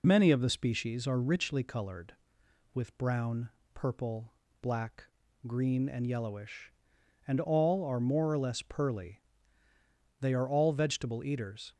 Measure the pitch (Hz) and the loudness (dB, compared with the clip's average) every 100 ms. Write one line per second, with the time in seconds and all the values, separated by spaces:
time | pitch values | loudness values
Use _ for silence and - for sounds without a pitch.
0 | 175 202 185 135 123 - 123 110 120 120 | 8 8 8 6 4 0 -2 -2 -4 -4
1 | 127 127 127 180 - 139 123 120 98 90 | -2 0 2 0 0 -2 -2 -6 -6 -10
2 | 87 - _ _ _ _ _ 131 117 - | -14 -20 _ _ _ _ _ -6 -6 -4
3 | 127 123 117 117 117 _ _ - 131 - | -2 0 -2 -4 -6 _ _ -6 -6 -4
4 | 120 113 113 _ _ _ 123 117 113 - | -6 -6 -10 _ _ _ -4 -2 -4 -10
5 | - _ _ _ 120 120 131 127 135 127 | -20 _ _ _ -6 -2 2 2 0 -2
6 | 120 120 113 101 107 - - _ _ _ | -2 -2 -4 -8 -12 -16 -20 _ _ _
7 | _ _ - 135 165 156 156 190 156 123 | _ _ -2 -2 2 2 2 2 -2 0
8 | 120 147 160 151 131 117 - - 143 110 | 2 2 2 0 -2 -4 -8 -2 -2 -2
9 | 90 101 _ _ _ _ _ _ _ _ | -8 -16 _ _ _ _ _ _ _ _
10 | _ _ 135 127 131 143 160 143 151 - | _ _ 0 2 2 4 4 2 0 -2
11 | 120 117 135 143 101 104 - | -4 -4 -4 -4 -6 -10 -18